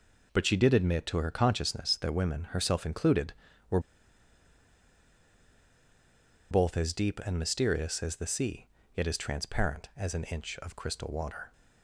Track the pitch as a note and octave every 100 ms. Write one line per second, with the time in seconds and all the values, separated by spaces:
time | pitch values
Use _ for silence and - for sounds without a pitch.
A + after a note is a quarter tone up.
0 | _ _ _ F#2+ - F#2+ B2+ B2 F2+ E2
1 | - F2 D#2+ - A#2+ A2+ - - - -
2 | E2 E2 F2+ D2 E2+ F2+ - F2 E2+ D#2+
3 | D#3+ G#2 D2 - - _ _ F#2 - _
4 | _ _ _ _ _ _ _ _ _ _
5 | _ _ _ _ _ _ _ _ _ _
6 | _ _ _ _ _ G2 F2 F2 D#2+ E2+
7 | G#2 - - F2 E2 - B2 D#2 D#2+ -
8 | E2 - D#2+ - B2+ D2+ - _ _ -
9 | E2 - - D2 - - F#2 - - -
10 | F#2 F2 - D#2+ - - F2+ - - -
11 | D2+ D2+ D#2+ - - _ _ _